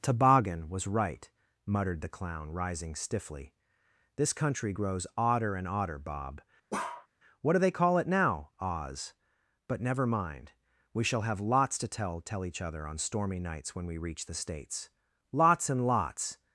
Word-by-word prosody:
"Toboggan 125 - +6
was 95 +3 -4
right," 105 +1 -1 0.3
muttered 100 -5 -1
the - - -7
clown, 80 -5 -8
rising 85 -2 -5
stiffly. 75 -2 -6 0.6
"This 145 +2 +3
country 135 -9 -1
grows 95 -2 -2
odder 115 -3 +3
and 90 -1 -5
odder, 95 -7 -2
Bob. 70 -1 -9 1.0
What 155 +5 +3
do - - +8
they 190 0 +6
call 175 0 +5
it 170 - +3
now, 170 - +3
Oz? 80 -8 -5 0.5
But - - -2
never 130 +2 +1
mind, 90 - -3 0.4
we 115 - 0
shall 115 +1 +2
have 110 -2 -2
lots 130 +5 +4
to 120 - -3
tell 95 -8 -4
tell 95 +1 -6
each 90 +1 -6
other 80 -3 -6
on 75 +1 -9
stormy 95 +4 -1
nights 80 -5 -7
when 90 -1 -6
we 85 -1 -7
reach 80 -1 -6
the - - -10
states. - - -5 0.4
Lots 165 +3 +7
and 125 -2 +1
lots!" 120 -2 +1
95 Hz, 165 wpm, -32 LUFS, 85-120 Hz, 1.0 s, do